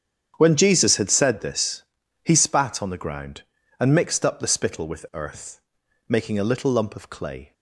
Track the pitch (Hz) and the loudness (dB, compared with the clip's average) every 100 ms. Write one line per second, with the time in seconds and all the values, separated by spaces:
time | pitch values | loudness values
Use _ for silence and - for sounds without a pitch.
0 | _ _ _ _ 160 147 196 180 110 - | _ _ _ _ 4 6 4 4 4 2
1 | 101 - 139 107 71 - - - _ _ | 2 2 2 0 -6 -4 -6 -6 _ _
2 | _ _ - 165 - 147 131 - 98 90 | _ _ 2 2 4 0 -2 -6 -8 -6
3 | 82 71 69 71 _ _ _ _ 123 156 | -8 -8 -10 -14 _ _ _ _ 4 4
4 | 170 - - - - - 113 - 80 78 | 2 -2 -2 -2 -4 -2 -2 -4 -8 -8
5 | - 82 73 - - - _ _ _ _ | -10 -10 -10 -12 -18 -20 _ _ _ _
6 | _ 113 - 104 101 127 139 120 107 98 | _ -2 -2 -4 -2 0 0 0 -2 -10
7 | - - 80 67 71 _ | -18 -12 -10 -10 -16 _